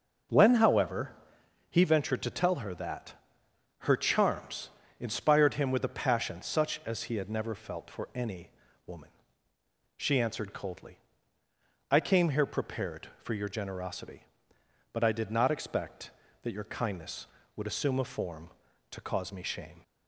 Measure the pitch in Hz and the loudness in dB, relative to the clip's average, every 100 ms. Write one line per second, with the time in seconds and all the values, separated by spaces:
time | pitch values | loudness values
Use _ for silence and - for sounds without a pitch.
0 | _ _ _ 117 214 240 214 110 87 95 | _ _ _ 6 8 8 6 4 2 -2
1 | 139 - - _ _ _ _ 170 175 156 | -6 -10 -20 _ _ _ _ 2 6 4
2 | - 127 123 - 180 160 107 87 85 78 | 2 -2 -2 0 0 0 -4 -6 -6 -6
3 | - - _ _ _ _ _ _ - 135 | -10 -20 _ _ _ _ _ _ 0 2
4 | - - 185 85 - - - - _ _ | 2 2 2 0 -8 -14 -14 -20 _ _
5 | 117 - - 151 147 120 135 127 127 - | -8 0 4 6 6 4 0 0 -2 -2
6 | 139 117 - 87 - - 151 - 113 113 | 0 2 0 -8 -2 0 0 -4 -6 -6
7 | - 110 95 110 110 104 - 87 - - | -4 -4 -2 -4 -4 -8 -8 -10 -10 -10
8 | 104 127 120 90 90 _ _ _ - 85 | -8 -4 -6 -8 -14 _ _ _ -14 -12
9 | - _ _ _ _ _ _ _ _ _ | -14 _ _ _ _ _ _ _ _ _
10 | - 139 117 - 101 - 98 87 - 90 | 0 2 0 -2 -8 -6 -8 -8 -14 -20
11 | _ _ _ _ _ _ _ _ _ 147 | _ _ _ _ _ _ _ _ _ 2
12 | - 185 170 135 143 - - - 95 80 | 6 4 4 2 0 -2 -4 -4 -6 -6
13 | - - - 107 101 107 98 92 90 - | -16 -14 -6 -4 -2 -4 -6 -6 -6 -8
14 | - 69 _ _ _ _ _ _ _ 117 | -12 -16 _ _ _ _ _ _ _ 0
15 | 113 110 101 113 131 123 - 98 85 - | 2 2 -2 2 2 2 -2 -4 -4 -14
16 | - _ _ _ 120 101 104 - 117 92 | -18 _ _ _ -8 -6 -8 -2 -2 -2
17 | 82 - - _ _ - 101 - 143 131 | -8 -12 -14 _ _ -8 -6 -2 0 0
18 | 131 - 92 80 82 _ _ _ _ - | -2 -4 -4 -6 -14 _ _ _ _ -12
19 | - 104 92 95 85 - 78 82 _ _ | -4 -2 -2 -8 -8 -8 -10 -18 _ _